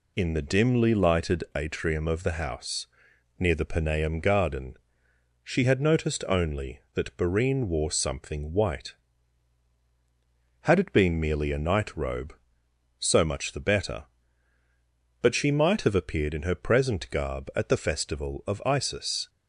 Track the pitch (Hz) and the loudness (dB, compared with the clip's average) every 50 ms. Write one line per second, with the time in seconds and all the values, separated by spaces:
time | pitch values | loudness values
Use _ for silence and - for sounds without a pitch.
0 | _ _ _ - 185 87 165 80 71 71 - 98 113 127 123 120 113 113 113 104 | _ _ _ -2 0 0 0 -2 -2 0 2 2 4 4 4 4 4 4 4 4
1 | 90 85 82 82 - - 90 82 - _ _ 73 73 78 - - - 85 78 78 | 4 4 4 2 2 0 0 -2 -2 _ _ -6 -6 -4 -6 -4 -2 -2 0 0
2 | 78 80 80 80 90 90 80 85 80 65 60 - - - - - - _ _ _ | 0 -2 -2 0 -2 -4 -4 -2 -6 -6 -8 -10 -10 -10 -10 -10 -10 _ _ _
3 | _ _ _ _ _ _ _ _ 92 87 82 76 80 - - 85 78 78 78 78 | _ _ _ _ _ _ _ _ 2 2 2 2 0 -2 -2 -2 0 0 0 0
4 | 78 80 80 80 80 98 101 101 92 76 71 67 65 65 64 _ _ _ _ _ | 0 -2 -2 0 2 2 2 2 2 0 -2 -6 -8 -10 -14 _ _ _ _ _
5 | _ _ _ _ _ _ _ _ _ - - 139 123 127 131 127 143 156 160 156 | _ _ _ _ _ _ _ _ _ -6 -2 0 2 2 2 2 4 2 2 2
6 | - 156 - - - - 92 92 85 78 73 69 69 65 - - _ _ _ 95 | 0 -4 -6 -4 -4 0 0 0 0 0 -2 -6 -8 -10 -12 -16 _ _ _ -4
7 | 82 - _ - 95 87 90 104 123 135 135 135 123 92 82 78 76 76 - - | -4 -4 _ -2 -2 0 2 2 2 2 0 -2 -2 0 0 0 0 0 -2 -2
8 | - 76 67 65 - - 78 73 73 76 80 101 110 95 71 - - - - _ | -4 -4 -6 -6 -8 -10 -8 -8 -6 -2 0 2 2 2 0 -6 -10 -18 -20 _
9 | _ _ _ _ _ _ _ _ _ _ _ _ _ _ _ _ _ _ _ _ | _ _ _ _ _ _ _ _ _ _ _ _ _ _ _ _ _ _ _ _
10 | _ _ _ _ _ _ _ _ _ _ _ _ _ - 175 190 190 - - 110 | _ _ _ _ _ _ _ _ _ _ _ _ _ 4 4 4 2 2 4 4
11 | 98 90 82 82 80 78 78 73 73 71 71 73 76 82 95 107 107 - - 80 | 4 4 4 2 0 0 0 0 0 -2 -2 0 0 2 0 0 0 -4 -6 -6
12 | 71 64 64 64 67 76 - _ _ _ _ _ _ _ _ _ _ _ _ _ | -4 -4 -4 -6 -8 -10 -16 _ _ _ _ _ _ _ _ _ _ _ _ _
13 | - - - 110 85 80 71 - - - - - 67 - 104 101 - - 60 55 | -2 2 4 4 4 4 0 -4 -6 -8 -8 -4 0 0 0 0 0 -4 -10 -10
14 | - _ _ _ _ _ _ _ _ _ _ _ _ _ _ _ _ _ _ _ | -12 _ _ _ _ _ _ _ _ _ _ _ _ _ _ _ _ _ _ _
15 | _ _ _ _ - 123 - - - 147 143 147 151 170 208 214 - 117 101 92 | _ _ _ _ 0 2 2 2 0 0 2 4 4 2 2 2 2 2 2 2
16 | - - - 80 76 76 80 76 73 90 90 - - - 113 131 135 127 107 - | -2 0 -4 -2 -2 -2 -4 -4 -2 -4 -4 -4 0 2 2 2 2 0 -2 -4
17 | - - - 76 71 69 67 67 67 - - - 110 _ 135 - - - 78 - | -6 -4 -4 -4 -2 -2 -6 -8 -10 -6 -4 -4 0 _ 0 0 0 -4 -4 -4
18 | - - 80 71 76 69 69 - _ - 101 - - 127 139 139 - - - - | -4 -6 -6 -6 -6 -8 -8 -8 _ -6 -6 -4 -2 -2 -2 0 -2 -6 -8 -8
19 | - - - - - _ _ _ _ | -6 -6 -6 -6 -8 _ _ _ _